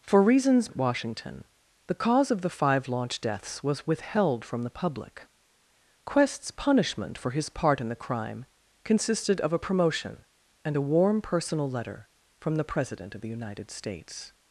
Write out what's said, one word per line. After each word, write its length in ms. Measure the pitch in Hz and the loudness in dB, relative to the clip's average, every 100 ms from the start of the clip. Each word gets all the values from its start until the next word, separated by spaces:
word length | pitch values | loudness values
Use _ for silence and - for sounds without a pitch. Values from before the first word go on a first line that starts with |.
For 200 | - 196 | 6 6
reasons 460 | 196 269 262 254 220 | 8 6 6 4 4
at 100 | - | -2
Washington, 680 | 131 120 117 110 - - - _ _ _ - | -2 -2 -6 -10 -12 -14 -18 _ _ _ -8
the 80 | |
cause 360 | - 226 254 277 | -2 2 4 4
of 120 | 214 | 0
the 80 | 180 | -2
five 380 | - 143 135 127 | 0 2 2 0
launch 320 | 123 123 - | -4 -4 -4
deaths 440 | 117 101 - - | -4 -6 -10 -6
was 220 | 143 143 - | -4 -4 -2
withheld 580 | 160 - 214 180 120 | -4 0 2 2 0
from 200 | - 120 | -4 -6
the 60 | 120 | -6
public. 560 | - 180 120 - - - _ _ _ _ _ _ _ | -4 -4 -4 -12 -18 -20 _ _ _ _ _ _ _
Quest's 460 | - 285 277 - - | -2 2 2 0 -12
punishment 640 | - - 269 156 - 98 - | -4 2 4 2 -4 -8 -6
for 140 | 127 | -4
his 180 | 135 147 | -4 -6
part 320 | - 160 139 | 0 2 2
in 80 | 113 | -2
the 160 | 117 | -8
crime 400 | - 120 113 110 127 _ _ _ | -6 -6 -6 -10 -16 _ _ _
consisted 560 | - 220 - 220 - 190 | 0 0 2 -2 0 2
of 120 | 156 | 4
a 60 | 165 | 2
promotion 680 | - 190 170 - - - _ _ _ _ | 0 2 2 0 -8 -14 _ _ _ _
and 120 | 156 | -4
a 60 | 147 | -2
warm 420 | 139 160 190 214 | 2 4 4 2
personal 480 | - 170 - 160 143 | 0 -2 -2 -4 -2
letter 380 | 123 110 110 - _ _ _ | -4 -6 -12 -16 _ _ _
from 160 | 160 156 | -4 -2
the 80 | |
President 500 | 151 156 131 107 95 | -2 -2 -4 -6 -10
of 60 | 101 | -10
the 100 | 113 | -10
United 400 | 113 110 104 104 | -8 -10 -12 -12
States. 640 | - 107 87 - - - _ _ | -10 -10 -10 -12 -16 -16 _ _